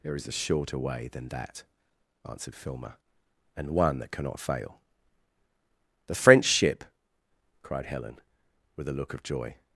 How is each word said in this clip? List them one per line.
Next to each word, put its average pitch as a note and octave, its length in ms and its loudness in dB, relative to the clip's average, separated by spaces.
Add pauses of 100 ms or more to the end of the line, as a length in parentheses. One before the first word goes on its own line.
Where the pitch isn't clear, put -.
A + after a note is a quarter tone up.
"There D2+ 140 -6
is C#2 120 -8
a A#1 40 -8
shorter C#2+ 480 -2
way B1+ 300 -6
than B1+ 180 -10
that," - 360 -10 (640)
answered - 280 -12
Filmer, B1 420 -10 (580)
"and C#2+ 140 -6
one D#2 300 4
that A#1 120 -10
cannot - 280 -6
fail." G#1+ 420 -6 (1300)
"The - 80 -6
French C3 300 10
ship!" - 400 2 (760)
cried C2+ 240 -6
Helen, B1 340 -8 (560)
with C#2+ 120 -8
a C#2+ 60 -4
look C#2 200 -6
of C2+ 80 -10
joy. B1 360 -6 (180)